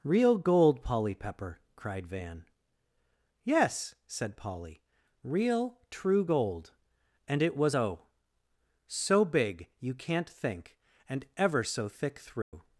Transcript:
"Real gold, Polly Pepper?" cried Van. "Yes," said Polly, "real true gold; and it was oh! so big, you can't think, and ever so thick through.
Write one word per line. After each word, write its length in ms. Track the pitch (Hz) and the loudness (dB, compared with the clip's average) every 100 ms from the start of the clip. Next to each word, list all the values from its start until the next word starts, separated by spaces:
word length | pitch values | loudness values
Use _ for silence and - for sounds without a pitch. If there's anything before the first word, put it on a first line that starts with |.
"Real 360 | 143 196 247 226 | 2 4 4 4
gold, 420 | 180 175 160 131 | 4 8 6 6
Polly 320 | - 117 107 | -2 -2 -2
Pepper?" 460 | 95 104 - 95 85 _ | -4 -10 -8 -12 -12 _
cried 320 | - 107 95 87 | -12 -8 -8 -8
Van. 380 | 95 87 85 85 _ _ _ _ _ _ _ _ _ | -10 -10 -14 -20 _ _ _ _ _ _ _ _ _
"Yes," 500 | - 320 190 - - _ _ | 0 2 2 -2 -12 _ _
said 280 | - 107 | -8 -8
Polly, 460 | 101 104 90 85 80 _ _ _ _ | -6 -10 -8 -12 -16 _ _ _ _
"real 580 | 123 170 233 233 247 - _ | -6 -2 0 0 -2 -8 _
true 340 | - 190 196 | -6 2 2
gold; 500 | 175 151 107 85 82 _ _ _ _ _ - | 2 0 0 -4 -12 _ _ _ _ _ -4
and 160 | 143 | 0
it 140 | 160 139 | 0 2
was 200 | 151 | 0
oh! 280 | 135 110 85 _ _ _ _ _ _ _ _ _ | 2 0 -4 _ _ _ _ _ _ _ _ _
so 380 | - - 196 | -8 2 4
big, 460 | 196 151 110 85 87 _ | 4 2 0 -4 -16 _
you 140 | 123 | -8
can't 340 | 127 - 165 170 | -8 -4 -4 -4
think, 500 | - 135 87 - _ _ _ - | -6 -6 -6 -12 _ _ _ -10
and 160 | 135 - - | -10 -8 -2
ever 260 | 190 143 | 0 2
so 240 | 107 - 104 | -2 -4 -6
thick 300 | - 143 - | -4 -6 -6
through. 440 | - - - 87 _ | -12 -8 -8 -12 _